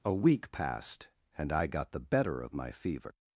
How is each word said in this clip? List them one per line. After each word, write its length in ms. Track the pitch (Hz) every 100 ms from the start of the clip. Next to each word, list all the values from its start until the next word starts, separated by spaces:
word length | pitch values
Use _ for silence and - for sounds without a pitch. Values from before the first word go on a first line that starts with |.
"A 120 | 104
week 360 | 95 147 139 -
passed, 580 | - 73 55 - - - _ _ -
and 140 | 73
I 140 | 78 82
got 240 | 73 71
the 80 | 67
better 420 | 65 135 110 65
of 120 | 62
my 180 | 71 62
fever. 420 | - 92 71 - - _